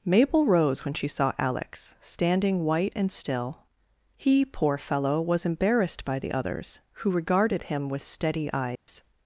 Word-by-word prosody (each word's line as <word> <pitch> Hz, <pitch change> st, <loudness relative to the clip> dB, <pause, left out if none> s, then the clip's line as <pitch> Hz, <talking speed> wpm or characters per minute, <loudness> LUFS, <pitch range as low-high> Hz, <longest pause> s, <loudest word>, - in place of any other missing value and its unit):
Mabel 270 Hz, -, +5 dB
rose 155 Hz, -8 st, +3 dB
when 140 Hz, 0 st, -4 dB
she 145 Hz, -, -2 dB
saw 135 Hz, -2 st, +1 dB
Alex, 130 Hz, -1 st, -4 dB
standing 185 Hz, 0 st, +1 dB
white 160 Hz, +6 st, +1 dB
and 195 Hz, -3 st, 0 dB
still. 130 Hz, -3 st, -2 dB, 0.6 s
He, 275 Hz, -1 st, +4 dB
poor 150 Hz, -, -1 dB
fellow, 140 Hz, +2 st, 0 dB
was 170 Hz, +1 st, 0 dB
embarrassed 190 Hz, +4 st, +1 dB
by 135 Hz, -1 st, -3 dB
the -, -, -6 dB
others, 130 Hz, -1 st, -4 dB
who 200 Hz, -, -1 dB
regarded 185 Hz, +3 st, +2 dB
him 145 Hz, -2 st, -4 dB
with 140 Hz, 0 st, -5 dB
steady 155 Hz, -2 st, 0 dB
eyes. 125 Hz, -2 st, -3 dB
165 Hz, 155 wpm, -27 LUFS, 140-190 Hz, 0.6 s, Mabel